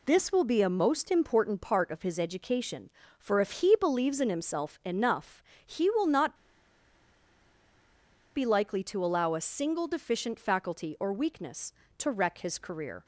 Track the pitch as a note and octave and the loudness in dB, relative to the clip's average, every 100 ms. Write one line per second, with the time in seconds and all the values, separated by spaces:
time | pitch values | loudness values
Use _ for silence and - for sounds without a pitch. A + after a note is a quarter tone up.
0 | - F4 - F#4 A#3+ A#3 F#3+ F#3 F#3+ D#4 | 4 2 4 2 4 4 4 4 2 2
1 | - F4 D4+ A3 G#3+ G3+ - G3+ F3 E3 | 0 0 4 2 2 -2 0 0 0 -2
2 | F#3 E3+ E3+ F#3 - B3 A#3 C3+ F#2+ _ | -4 -2 -4 -6 -2 -2 -2 -10 -12 _
3 | - _ - G3+ - - F4+ G#4+ F4+ B3 | -20 _ 0 0 2 2 4 6 6 2
4 | C4 C#4 B3 E3+ - D3+ D3 - F3+ F3+ | 0 0 0 0 -4 -6 -6 -8 -6 -2
5 | A#3+ D#3+ - - _ - - - F4+ A4 | 0 -2 -6 -20 _ -20 -16 0 2 2
6 | F#4 C#4 D4+ _ _ _ _ _ _ _ | 2 2 0 _ _ _ _ _ _ _
7 | _ _ _ _ _ _ _ _ _ _ | _ _ _ _ _ _ _ _ _ _
8 | _ _ _ - B3 G#3 G#3 F#3+ F#3+ G3+ | _ _ _ -4 2 2 2 -4 -4 -4
9 | F3 F3 E3+ D#3+ - - C#4+ E4 E4+ E4 | 0 0 0 -2 -4 -4 -2 -2 -4 -6
10 | - A#3 A#3 A3 - F#3 F3+ E3 D#3+ D3+ | -4 -4 -4 -6 -2 -2 -2 -8 -10 -6
11 | G3 G3+ D#4 - D#3 C3 - _ _ _ | -6 -2 -4 -4 -12 -10 -14 _ _ _
12 | D4+ G#3+ F3 - F3+ - - D#3+ C#3 F2+ | -4 0 -2 -2 -8 -8 -10 -8 -8 -10